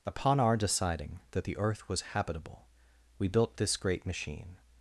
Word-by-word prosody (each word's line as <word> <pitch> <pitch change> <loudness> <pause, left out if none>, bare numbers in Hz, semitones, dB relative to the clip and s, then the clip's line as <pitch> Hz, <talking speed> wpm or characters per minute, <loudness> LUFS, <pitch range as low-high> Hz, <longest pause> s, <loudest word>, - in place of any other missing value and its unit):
"Upon 135 0 +3
our 115 -2 +6
deciding 90 -7 0
that - - -3
the - - -5
Earth 105 +1 -1
was 95 -3 0
habitable, 85 -10 -6 0.5
we 95 - 0
built 115 +4 +2
this 105 - +3
great 90 -3 -1
machine. 90 0 -7
95 Hz, 160 wpm, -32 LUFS, 85-110 Hz, 0.5 s, our